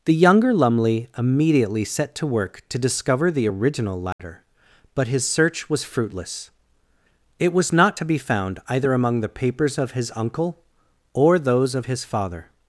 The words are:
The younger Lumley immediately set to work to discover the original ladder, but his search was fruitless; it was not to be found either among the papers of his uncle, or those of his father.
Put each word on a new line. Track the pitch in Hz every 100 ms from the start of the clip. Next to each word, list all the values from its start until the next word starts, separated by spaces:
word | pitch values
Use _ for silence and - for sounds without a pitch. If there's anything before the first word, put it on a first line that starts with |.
The | -
younger | 160 180 208 254
Lumley | 214 123 117 113 113 117
immediately | - 123 135 160 147 104 110
set | 101 - 143
to | -
work | 151 117 95 - _
to | 123
discover | 127 - - 127 175
the | 151
original | 107 95 127 143 107 92
ladder, | 90 92 85 - _ _ _ _ _
but | - 120
his | 131 -
search | - 160 165 -
was | 147
fruitless; | - - 110 90 82 - - _ _ _ _ _ _ _ _ _
it | 175
was | 175 180
not | 165 196
to | -
be | 160 151
found | - 107 95 92 -
either | 131 135
among | 127 120 120
the | 107
papers | - 127 127 147 131
of | 127
his | 127 117
uncle, | 113 113 156 175 - _ _ _ _ _
or | 127 151 180
those | 135 123 131
of | 131
his | 123 127
father. | - 110 95 85 - _